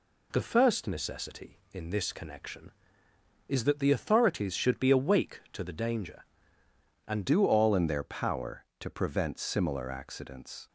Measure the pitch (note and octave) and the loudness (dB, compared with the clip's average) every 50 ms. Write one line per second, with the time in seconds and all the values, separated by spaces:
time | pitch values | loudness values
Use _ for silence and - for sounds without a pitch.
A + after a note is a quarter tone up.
0 | _ _ _ _ _ _ - C3 - - - A#3 C4 B3 - - - G#2+ E2+ D#2 | _ _ _ _ _ _ -4 -4 -2 2 4 6 6 6 4 2 -4 -4 -4 -4
1 | - - - - - - - - - - - _ _ _ - F#2 E2 E2+ F#2+ G#2 | -6 -8 -8 -8 -10 -12 -12 -14 -16 -16 -18 _ _ _ -10 -8 -6 -2 -2 -2
2 | - - - - E2 D#2 D2 C#2+ - - - E2 F2 - _ _ _ _ _ _ | -2 -2 -6 -8 -10 -10 -10 -12 -12 -12 -14 -12 -16 -20 _ _ _ _ _ _
3 | _ _ _ _ _ _ _ _ _ - C#3 C3 A2+ C3+ C#3+ - C#3+ C#3 C3+ B2 | _ _ _ _ _ _ _ _ _ -4 -2 0 2 2 0 2 4 2 2 2
4 | - - G#3 A#3 B3 G3 - - G#2 F#2+ - - - B2+ A#2+ - C3 C3 C3+ C3 | 2 2 4 4 4 2 2 0 -4 -4 -2 0 2 0 2 2 4 4 4 4
5 | C3+ D3+ G#3 F3 - - - - - - - - F#2 E2+ E2 D#2+ A2+ A#2 A#2 A2+ | 4 2 2 2 2 -2 -10 -20 -20 -14 -8 -8 -8 -6 -4 -4 -2 -2 -2 -2
6 | G2 - - - - _ _ _ _ _ _ _ _ _ _ _ _ _ _ _ | -4 -6 -10 -18 -20 _ _ _ _ _ _ _ _ _ _ _ _ _ _ _
7 | _ - G#2+ G#2+ F#2+ G#2+ D3+ G3+ G#3 C#3 A2+ G#2+ A2 A2 G#2 F#2 F2 D#2 D2+ C#2+ | _ -4 -4 -2 2 2 4 4 4 4 6 4 6 6 4 4 4 2 0 -2
8 | C#2+ _ - - - G#2+ E2 C2 A#1+ A1+ A1 - _ _ _ _ - F#2 _ - | -4 _ -8 -4 -2 -2 -2 -2 -4 -6 -8 -10 _ _ _ _ -12 -12 _ -4
9 | F#2+ D#2+ C#2+ F#2+ E2+ D#2 - - - - - G#2+ F#2 D#2 C#2 C2+ B1 C2 C2 C2 | -4 0 0 0 0 0 -2 -6 -8 -4 0 0 0 0 0 -2 -4 -4 -6 -8
10 | C2+ - - - - C2+ C2+ C2 B1 - - - - _ | -10 -12 -12 -12 -12 -12 -12 -14 -14 -14 -16 -18 -18 _